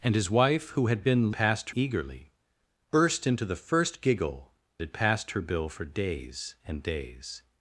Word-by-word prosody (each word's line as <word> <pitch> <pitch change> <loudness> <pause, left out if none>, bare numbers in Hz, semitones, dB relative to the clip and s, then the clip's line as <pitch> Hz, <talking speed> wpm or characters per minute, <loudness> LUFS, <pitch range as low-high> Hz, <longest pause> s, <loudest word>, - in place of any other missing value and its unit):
And 120 -3 +2
his 105 -4 +1
wife, 135 +8 +4
who 130 -5 +1
had 110 -3 0
been 120 -5 +4
passed 110 0 +1
eagerly, 75 - -3 0.6
burst 165 0 +4
into 120 -3 +1
the 90 -2 -4
first 165 - 0
giggle 130 -7 -1 0.3
had 80 -1 -8
passed 110 0 +1
her 105 - -2
bill 80 -4 -3
for 80 +2 -9
days 70 -6 -6
and 75 -2 -8
days. 65 -7 -7
110 Hz, 165 wpm, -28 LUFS, 80-130 Hz, 0.6 s, wife